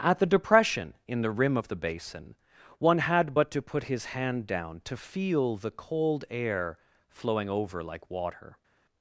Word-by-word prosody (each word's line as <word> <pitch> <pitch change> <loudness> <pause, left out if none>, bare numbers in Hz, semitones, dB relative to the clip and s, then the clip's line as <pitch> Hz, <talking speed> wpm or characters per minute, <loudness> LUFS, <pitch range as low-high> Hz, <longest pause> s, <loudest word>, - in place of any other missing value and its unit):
At 175 +3 +5
the 195 - +4
depression 205 +4 +5
in 120 0 -3
the 110 -1 +1
rim 130 +4 +2
of 115 - -1
the 90 - -8
basin 85 0 -7 0.4
one 170 +1 +5
had 170 -3 +3
but 150 +1 +4
to 145 - -2
put 145 +1 -4
his 130 -4 -4
hand 125 -3 -3
down 85 -4 -5
to 130 - -8
feel 160 - -1
the 105 +2 -6
cold 155 +2 -2
air 110 -9 -3 0.3
flowing 110 -4 -3
over 100 -4 -3
like 80 0 -11
water. 90 -1 -7
120 Hz, 175 wpm, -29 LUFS, 100-155 Hz, 0.4 s, At